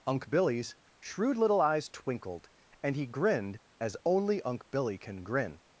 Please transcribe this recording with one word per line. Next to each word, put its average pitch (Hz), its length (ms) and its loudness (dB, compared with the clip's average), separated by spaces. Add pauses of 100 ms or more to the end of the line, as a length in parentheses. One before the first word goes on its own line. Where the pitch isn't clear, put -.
Unc' 131 240 0
Billy's 135 440 2 (240)
shrewd 233 380 -2
little 214 240 6
eyes 156 260 2
twinkled, 98 640 -6 (320)
and 143 140 0
he 147 100 -2
grinned 123 540 0 (200)
as 110 240 -4
only 196 380 2
Unc' 123 300 -6
Billy 120 260 0
can 95 260 -10
grin. 101 380 -2 (180)